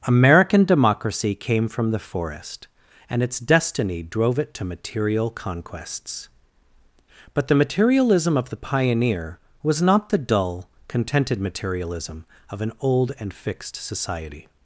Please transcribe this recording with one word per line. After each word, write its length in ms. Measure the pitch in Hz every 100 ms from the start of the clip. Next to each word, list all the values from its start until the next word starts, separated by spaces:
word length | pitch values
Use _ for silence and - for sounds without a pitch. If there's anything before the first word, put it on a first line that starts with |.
| -
American 580 | 123 127 165 185 202
democracy 680 | 190 165 113 104 110 - 107
came 340 | 98 - 113 110
from 220 | - 113
the 80 | 110
forest, 680 | - 90 82 76 - - - _ _ _ _
and 140 | 120
its 180 | 123 -
destiny 600 | 117 160 - - 101 85
drove 380 | 82 110 117 127
it 120 | -
to 140 | -
material 640 | 95 87 - 110 107 110 113
conquests; 960 | - 101 85 - - - - - - - _ _ _ _ _ _ _ _ - -
but 120 | - 127
the 140 | 143
materialism 720 | 131 - 226 269 254 185 160
of 140 | 143 127
the 80 | 107
pioneer 800 | - 135 127 117 123 92 80 82 _ _
was 180 | 147 151
not 300 | 180 208 -
the 80 | 190
dull 540 | 127 104 92 90 - _ -
contented 520 | 123 113 143 131 107
materialism 840 | 95 - 98 92 85 85 - 80 - - -
of 120 | 98
an 100 | 110 -
old 320 | 135 127 127 -
and 120 | 101
fixed 440 | - - 95 -
society. 760 | - - 95 - 85 78 73 - _